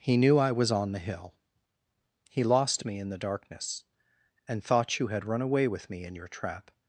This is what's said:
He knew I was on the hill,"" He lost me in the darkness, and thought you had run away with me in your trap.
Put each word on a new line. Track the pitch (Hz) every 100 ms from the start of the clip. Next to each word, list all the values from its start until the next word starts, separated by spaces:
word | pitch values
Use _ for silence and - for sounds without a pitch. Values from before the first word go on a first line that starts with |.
He | - 123
knew | 131 147
I | 135
was | 120 117
on | 104 101
the | 98
hill,"" | 87 87 90 _ _ _ _ _ _ _ _ _ _
He | -
lost | 113 123 135 -
me | 113 101
in | 98
the | 95
darkness, | 101 98 _ - - - _ _ _ _ _ _ -
and | 113
thought | - 120 120 -
you | 117
had | 104
run | 101 113
away | 131 139 135
with | 95 -
me | 90
in | 87
your | 90 87
trap. | - 90 87 - _